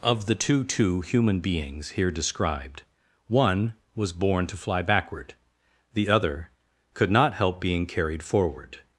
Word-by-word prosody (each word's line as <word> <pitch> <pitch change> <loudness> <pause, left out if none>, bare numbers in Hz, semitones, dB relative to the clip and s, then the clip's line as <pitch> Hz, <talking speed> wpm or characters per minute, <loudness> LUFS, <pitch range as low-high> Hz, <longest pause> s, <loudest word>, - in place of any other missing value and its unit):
Of 120 -3 +2
the 115 - +2
two 140 +4 +2
two 90 -8 +1
human 100 0 +2
beings 75 -5 -4
here 95 -4 0
described, 75 -4 -3 0.4
one 115 -3 +2 0.2
was 100 -6 -3
born 90 0 0
to 100 - -9
fly 90 0 -2
backward, 95 -1 -1 0.6
the 105 -1 -1
other 85 - +1 0.4
could - - +1
not - - +6
help 90 0 0
being 90 -2 -1
carried 80 -2 -3
forward. - - -2
90 Hz, 145 wpm, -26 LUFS, 85-105 Hz, 0.6 s, not